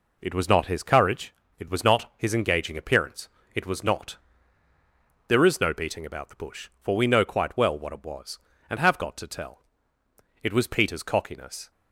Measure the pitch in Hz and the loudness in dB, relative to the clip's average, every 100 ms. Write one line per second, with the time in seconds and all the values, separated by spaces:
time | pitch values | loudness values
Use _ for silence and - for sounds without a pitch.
0 | _ _ 95 90 90 95 - 87 - 135 | _ _ -6 -4 4 4 4 -6 4 4
1 | 95 123 - _ _ _ 82 90 110 117 | 6 0 -8 _ _ _ -6 0 4 2
2 | - _ 113 113 95 85 - 78 - 120 | 0 _ -2 0 0 0 -2 -10 2 2
3 | 71 - - _ _ 104 92 92 101 98 | 2 -12 -20 _ _ -8 -6 -4 0 -2
4 | - - _ _ _ _ _ _ _ _ | -4 -20 _ _ _ _ _ _ _ _
5 | _ _ _ 120 180 - 85 78 80 - | _ _ _ 4 4 4 -2 -2 -6 -8
6 | 76 78 71 - 76 - - _ - 98 | -12 -12 -14 -12 -12 -12 -18 _ -4 0
7 | 123 120 101 104 80 - 110 73 73 71 | 4 4 2 0 -2 0 0 0 -8 -10
8 | 82 67 65 - _ _ _ 120 175 - | -12 -12 -14 -18 _ _ _ 0 0 2
9 | 73 - 85 - 69 62 _ _ _ _ | -8 -8 -12 -10 -12 -14 _ _ _ _
10 | _ _ _ _ 104 107 117 - 104 85 | _ _ _ _ -2 -2 0 0 0 -2
11 | - 101 - 69 64 - - _ _ | -2 -2 -2 -16 -14 -16 -18 _ _